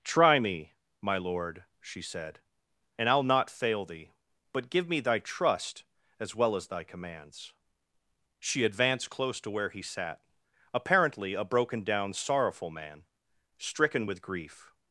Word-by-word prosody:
"Try 160 -3 +8
me, 85 -9 -3 0.3
my 100 -1 +1
lord," 90 -2 -5
she - - -11
said, 80 0 -9 0.6
"and 115 - +1
I'll 140 +2 +6
not 130 -1 +4
fail 105 -3 -1
thee. 80 -3 -15 0.4
But 130 -2 -4
give 180 +2 +1
me 165 -3 +2
thy 115 -4 +2
trust - - -1 0.4
as - - -7
well - - +3
as - - -5
thy - - -7
commands." 80 -5 -13 0.9
She - - 0
advanced 125 +4 +3
close 130 -2 -3
to - - -8
where 105 0 -2
he 95 - -12
sat, - - -6 0.5
apparently 100 -1 +3
a 105 - -2
broken 120 +1 0
down, 100 -1 -1
sorrowful 140 - 0
man, 75 -1 -13 0.5
stricken 150 -8 +1
with 100 -2 -6
grief. 85 -6 -10
105 Hz, 150 wpm, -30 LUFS, 90-130 Hz, 0.9 s, Try